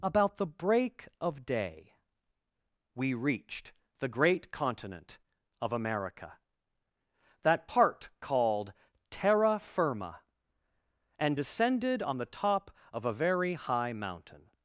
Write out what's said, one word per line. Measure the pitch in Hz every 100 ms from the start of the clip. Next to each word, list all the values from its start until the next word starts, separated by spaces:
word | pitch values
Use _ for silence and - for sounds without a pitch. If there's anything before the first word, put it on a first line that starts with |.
About | 190 202 202 -
the | 185
break | - 185 226 254 - - _
of | 123 139
day | 127 120 95 80 - _ _ _ _ _ _ _ _ _ _
we | 123 135
reached | 123 139 127 - - - _ _ _
the | 135
great | 117 160 180 -
continent | - 139 113 101 87 - - _ _ _ _
of | 117
America, | 117 113 107 95 - 82 - _ _ _ _ _ _ _ _ _ _
that | 156 160 -
part | 247 190 - - _
called | - 131 117 104 104 - _ _ _
Terra | - 196 214 220 208
Firma, | - - 160 110 90 78 _ _ _ _ _ _ _ _ _ -
and | 151
descended | 143 143 - 233 254 254 254
on | 165 131
the | 120
top | - 202 196 - _ -
of | 117 120
a |
very | 107 170 185 180
high | 165 - 120 120
mountain. | 110 101 87 - 73 - _